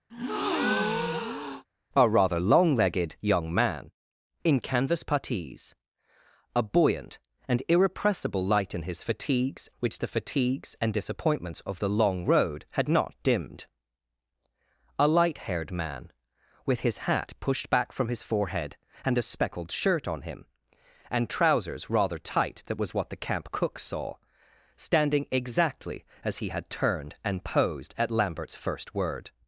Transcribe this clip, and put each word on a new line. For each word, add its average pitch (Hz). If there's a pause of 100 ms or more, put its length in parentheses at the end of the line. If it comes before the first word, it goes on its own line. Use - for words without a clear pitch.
(1900)
A 127
rather 95
long 147
legged 90
young 87
man, 90 (540)
in 143
canvas 135
puttees, 92 (800)
a 123
buoyant 104 (280)
and 123
irrepressible 180
light 101
in 87
his 87
fatigues -
which -
the -
fatigues 127
and 110
disappointments 101
of 98
the 98
long 101
road 104
had 131
not 151
dimmed; 95 (1300)
a 147
light 170
haired 82
man, 80 (560)
with 127
his -
hat 147
pushed -
back 123
from 117
his 120
forehead, 92 (260)
and 127
a 120
speckled -
shirt -
on 78
him, 78 (680)
and 120
trousers 110
rather 98
tight -
that 110
was 104
what 98
the -
camp 92
cook -
saw, 71 (600)
standing 147
exactly 127 (200)
as 104
he 101
had 90
turned 82 (100)
and 95
posed 87
at 117
Lambert's 90
first -
word. 80 (180)